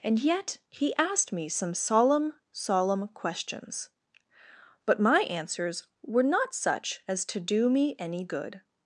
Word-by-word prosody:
And 220 +1 +2
yet 340 - 0
he 285 - -2
asked 345 +7 +3
me 170 -5 -4
some 170 +2 -2
solemn 280 - +4 0.2
solemn 195 0 0
questions; 210 - -6 1.0
but - - +4
my 210 +1 +6
answers 175 +1 -4 0.2
were 245 +3 +2
not - - +2
such - - -2
as 190 -1 -1
to 210 - -5
do 210 +6 +2
me 280 +2 +3
any 175 +1 -6
good. 190 +2 -8
210 Hz, 140 wpm, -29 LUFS, 185-285 Hz, 1.0 s, my